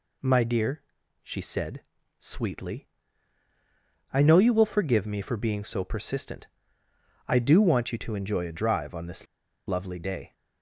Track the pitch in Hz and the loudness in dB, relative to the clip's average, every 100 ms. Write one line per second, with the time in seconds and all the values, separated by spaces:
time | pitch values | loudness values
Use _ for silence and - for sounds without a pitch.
0 | _ _ 131 127 117 117 110 151 _ _ | _ _ 0 2 2 0 0 -4 _ _
1 | _ _ - - - - 80 131 _ _ | _ _ -10 -8 -4 -4 -4 -8 _ _
2 | _ _ - - 110 82 92 120 _ _ | _ _ -10 -4 -4 -4 -8 -8 _ _
3 | _ _ _ _ _ _ _ _ _ _ | _ _ _ _ _ _ _ _ _ _
4 | _ 135 147 165 226 220 220 - 160 110 | _ 4 6 8 6 4 2 2 2 2
5 | 104 104 - 107 110 104 101 101 92 104 | 2 -6 -4 -2 -2 -2 -4 -4 -2 -4
6 | - 135 - - - _ _ _ _ _ | -4 -6 -6 -14 -14 _ _ _ _ _
7 | _ _ - 131 120 175 202 127 - 113 | _ _ 0 0 4 4 6 2 0 -6
8 | - 104 98 98 87 82 113 95 73 85 | -6 -6 -2 -2 -2 -2 0 0 -2 -8
9 | 85 78 - _ _ _ - 92 92 90 | -8 -10 -12 _ _ _ -4 -4 -4 -8
10 | 90 90 - _ _ _ | -6 -6 -10 _ _ _